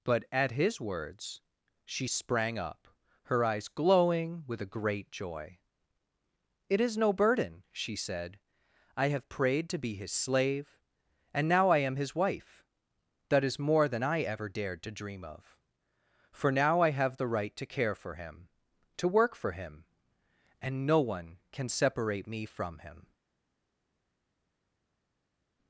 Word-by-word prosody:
But 120 -2 +2
at 130 0 +2
his 155 - +1
words 100 -7 -7 0.4
she 130 - -4
sprang 115 -2 0
up, - - -8 0.4
her 120 -1 +2
eyes 105 -2 0
glowing 170 -1 +3
with 115 -3 -6
a 95 -2 -8
great 105 -3 -3
joy. 85 -2 -9 1.1
"It 195 +1 +3
is 235 -2 +1
no 220 -2 +5
burden!" 200 - +2
she 110 -3 -5
said 90 +1 -6 0.6
"I 135 +2 +2
have 140 -3 -3
prayed 140 +5 0
to 175 - -2
be 120 -8 -5
his 100 -2 -8
slave 135 +2 0 0.5
and 145 +2 +1
now 185 +2 +6
I - - +8
am 135 -1 -1
his 140 -2 -4
wife! - - -2 0.7
That 140 -1 +5
is 135 +1 -1
more 150 +1 +5
than 125 -1 -3
I 155 +3 +1
ever 105 0 -4
dared 95 -4 -6
to 110 - -8
dream 100 -3 -10
of! 75 -2 -16 0.7
for 145 - +1
now 150 +6 +4
I 160 -2 +6
have 135 -2 0
the 130 - -1
right 105 -3 -2
to - - -7
care - - -1
for - - -11
him, 85 0 -14 0.5
to 175 - +1
work 225 +4 +5
for 95 - -4
him, 85 -3 -12 0.8
and 135 +1 -4
no 160 +1 +6
one 90 - -4
can 135 -3 -6
separate 110 -5 0
me 110 0 -6
from 85 -6 -8
him! - - -19
125 Hz, 150 wpm, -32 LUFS, 100-150 Hz, 1.1 s, I